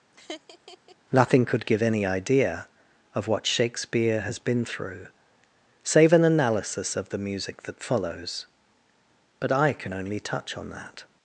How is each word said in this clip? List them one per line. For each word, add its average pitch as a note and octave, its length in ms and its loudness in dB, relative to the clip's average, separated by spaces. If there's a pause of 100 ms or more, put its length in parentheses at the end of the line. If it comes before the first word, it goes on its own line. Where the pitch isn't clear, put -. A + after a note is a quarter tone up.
(1120)
Nothing B2+ 360 4
could A#2 180 -2
give G#2+ 160 0
any A2 240 0
idea F#2+ 640 0 (480)
of G#2+ 120 -4
what G#2 200 -2
Shakespeare A#2 720 0
has G#2+ 180 -8
been A#2+ 260 -2
through F#2 420 -10 (760)
save D#3+ 300 6
an E3 100 8
analysis A#2 720 2
of G2+ 120 -6
the G#2 80 -4
music G2 460 -6
that - 200 -14
follows, F2 640 -4 (960)
but B2+ 100 -2
I C#3 220 4
can - 220 -8
only F#2+ 260 -6
touch - 380 -8
on F2 140 -10
that. - 340 -16 (200)